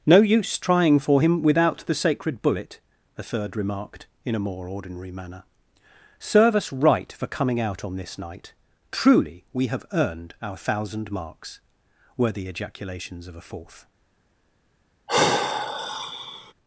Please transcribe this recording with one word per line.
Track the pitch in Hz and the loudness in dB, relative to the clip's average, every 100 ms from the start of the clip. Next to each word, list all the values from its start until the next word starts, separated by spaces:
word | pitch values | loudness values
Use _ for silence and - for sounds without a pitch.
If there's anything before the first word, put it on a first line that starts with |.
"No | - 180 | 8 6
use | 214 226 180 - | 8 4 2 -4
trying | - 180 170 147 | 2 4 6 4
for | 143 139 | 4 4
him | 160 170 | 4 4
without | 151 151 170 - | 4 4 2 0
the | - | -4
sacred | 156 170 - 165 123 | 0 0 0 -4 -2
bullet," | 147 92 - - _ _ _ - | 0 0 -4 -16 _ _ _ -14
a | |
third | - 113 104 107 | -6 -4 -4 -2
remarked | 101 101 104 - - _ | -2 -4 -8 -14 -20 _
in | 127 | -4
a | 110 | -2
more | 101 92 90 | -2 -6 -8
ordinary | 98 95 90 92 | -8 -8 -10 -10
manner. | 92 90 92 - _ _ _ _ _ _ _ | -10 -12 -14 -18 _ _ _ _ _ _ _
"Serve | - 214 226 | 4 6 6
us | 208 - | 4 -2
right | 131 147 104 - | 2 4 4 -2
for | - 127 | -10 -8
coming | - 131 120 | -2 0 0
out | 110 95 | -2 -4
on | 95 92 | -6 -6
this | 90 - | -8 -10
night! | 85 87 - _ _ _ _ | -12 -12 -18 _ _ _ _
Truly | - 262 226 82 82 _ | 2 6 6 4 -8 _
we | 127 123 | -2 -2
have | 123 - | -2 -4
earned | 175 117 82 87 - | 0 0 -2 -12 -10
our | 110 95 | -10 -6
thousand | - 107 104 107 104 | -2 -2 -2 -6 -6
marks!" | 98 82 - - - _ _ _ _ _ - | -6 -8 -14 -18 -20 _ _ _ _ _ 0
were | 117 | 0
the | 104 92 | 0 -8
ejaculations | 87 101 - 98 92 - 90 87 | -6 -8 -8 -10 -10 -10 -12 -12
of | |
a | 85 | -16
fourth. | - 90 82 - _ _ _ _ _ _ _ _ _ _ _ _ - - - - - - - - - - - - - - - _ | -14 -14 -14 -20 _ _ _ _ _ _ _ _ _ _ _ _ -2 2 2 2 -2 -6 -8 -10 -10 -10 -12 -14 -16 -18 -20 _